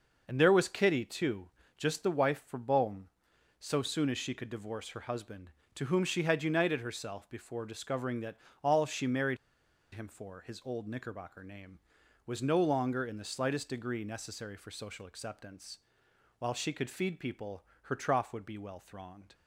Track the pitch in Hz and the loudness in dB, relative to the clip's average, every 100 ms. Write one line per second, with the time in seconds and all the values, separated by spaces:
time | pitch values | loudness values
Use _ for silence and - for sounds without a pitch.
0 | _ _ - 131 165 190 - - 202 143 | _ _ -6 6 10 10 6 4 4 4
1 | 113 - 160 101 87 _ _ _ 151 160 | 0 0 0 0 -8 _ _ _ -2 2
2 | 190 147 139 147 - 131 117 139 113 98 | 0 4 4 2 -6 -8 4 4 4 -2
3 | 95 _ _ _ _ _ - 147 127 - | -14 _ _ _ _ _ 0 0 2 0
4 | 147 123 - 123 117 113 104 110 - 113 | 2 0 -4 -6 -6 -8 -6 -8 -8 -10
5 | 110 120 107 101 90 _ _ - 135 185 | -4 -4 -6 -14 -14 _ _ -8 2 2
6 | 180 180 160 160 156 160 175 147 117 - | 2 2 2 4 4 4 4 2 -2 -8
7 | 110 101 - 117 - 117 113 113 - 135 | -8 -10 -10 -14 -8 -8 -6 -10 -4 -2
8 | 127 120 113 - - _ 143 156 147 - | 0 -2 -4 -10 -20 _ 4 4 4 0
9 | 131 127 135 131 _ _ _ _ _ 104 | 2 2 2 -2 _ _ _ _ _ -14
10 | 104 - 101 92 - 113 131 120 104 123 | -14 -12 -14 -14 -14 -12 -6 -6 -6 -8
11 | 120 101 87 - 95 101 95 95 _ _ | -8 -10 -12 -14 -16 -16 -16 -20 _ _
12 | _ _ - 120 135 165 165 135 127 127 | _ _ -8 -2 2 4 4 4 2 0
13 | 123 104 101 - 131 143 - 123 120 120 | -4 -6 -8 0 0 0 -4 -6 -4 -4
14 | 104 113 - - 107 101 - - 104 - | -4 -8 -8 -10 -10 -10 -14 -10 -10 -10
15 | 92 - 113 104 101 95 - - _ _ | -14 -10 -10 -10 -14 -16 -16 -18 _ _
16 | _ _ _ _ 117 120 - 147 131 - | _ _ _ _ -4 -2 -4 -2 -6 0
17 | 185 165 123 - 104 98 _ _ - 123 | -2 -2 -6 -6 -10 -10 _ _ -6 -2
18 | - 127 117 117 101 104 101 92 - 101 | 4 4 2 -8 -8 -10 -10 -14 -14 -14
19 | 92 98 98 - | -14 -16 -20 -20